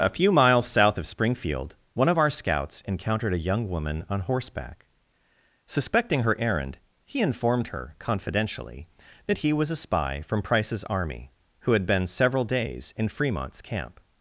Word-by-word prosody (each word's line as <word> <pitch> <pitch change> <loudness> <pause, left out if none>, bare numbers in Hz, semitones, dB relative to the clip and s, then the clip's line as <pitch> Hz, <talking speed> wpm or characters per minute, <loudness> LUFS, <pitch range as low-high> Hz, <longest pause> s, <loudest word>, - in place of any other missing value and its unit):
A - - +4
few 195 +4 +3
miles 125 - +7
south 105 -4 +5
of - - -5
Springfield 110 - -2 0.2
one 130 - +3
of 175 0 +4
our 155 -1 +5
scouts 75 - -1
encountered 110 +2 -2
a 85 -1 -3
young 105 +4 0
woman 80 -2 -5
on 100 0 -2
horseback. 130 +6 -5 0.8
Suspecting 170 - +1
her 115 -2 +1
errand, 75 -13 -2 0.3
he - - -5
informed 120 0 0
her 65 -2 -10
confidentially 80 - -3 0.4
that 205 -1 0
he 150 - +1
was 155 +1 +1
a - - -1
spy 75 - -1
from 110 +2 -1
Price's 110 +1 +1
army, 75 - -5 0.3
who 125 - +1
had 100 -5 +3
been 95 -3 +2
several 125 +8 +3
days 105 - -3
in 110 0 -1
Fremont's 135 -3 -3
camp. - - -8
110 Hz, 165 wpm, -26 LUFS, 85-125 Hz, 0.8 s, miles